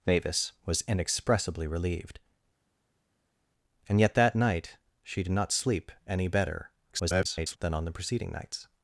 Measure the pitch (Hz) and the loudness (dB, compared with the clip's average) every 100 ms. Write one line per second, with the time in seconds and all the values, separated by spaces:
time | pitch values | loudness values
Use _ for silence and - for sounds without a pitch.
0 | - 87 82 - - _ - 85 - 95 | 4 2 2 -2 -4 _ -2 -2 0 -2
1 | 82 - - 110 - 82 80 82 90 85 | 0 -2 2 2 0 -4 -4 -2 -2 -4
2 | - - _ _ _ _ _ _ _ _ | -8 -18 _ _ _ _ _ _ _ _
3 | _ _ _ _ _ _ _ _ - 101 | _ _ _ _ _ _ _ _ 0 4
4 | 107 - 120 113 120 85 - - _ _ | 6 6 4 4 2 0 -4 -20 _ _
5 | - - 90 95 101 - 131 95 - - | -8 -6 0 0 0 0 0 0 -4 -20
6 | - 92 92 98 87 - - _ _ - | -4 -2 2 0 0 -4 -10 _ _ -4
7 | 85 90 92 - 82 - 87 80 82 82 | 0 0 0 -4 -6 -4 -2 -2 -4 -8
8 | 87 120 - - - - - _ | -6 -4 -4 -8 -10 -14 -14 _